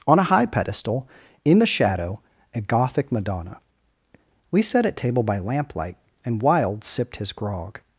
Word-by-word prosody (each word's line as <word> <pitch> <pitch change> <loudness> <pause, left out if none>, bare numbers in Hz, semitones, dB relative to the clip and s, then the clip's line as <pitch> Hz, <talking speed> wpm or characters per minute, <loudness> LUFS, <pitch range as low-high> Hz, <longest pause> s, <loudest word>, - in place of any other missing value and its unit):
On - - +7
a - - +4
high 185 +6 +4
pedestal, 130 - -3 0.4
in 165 +7 +7
the 230 - +6
shadow, 95 - +1 0.3
a 120 - -5
Gothic 125 +6 0
Madonna. 100 -6 -5 0.9
We 190 - +4
sat 230 +2 +5
at 210 - -2
table 125 -1 0
by 105 -2 -1
lamplight, 95 - -5 0.3
and 115 -3 -4
Wilde 140 -8 +2
sipped 120 0 -2
his 100 -1 -4
grog. 95 -4 -8
120 Hz, 160 wpm, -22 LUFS, 100-150 Hz, 0.9 s, On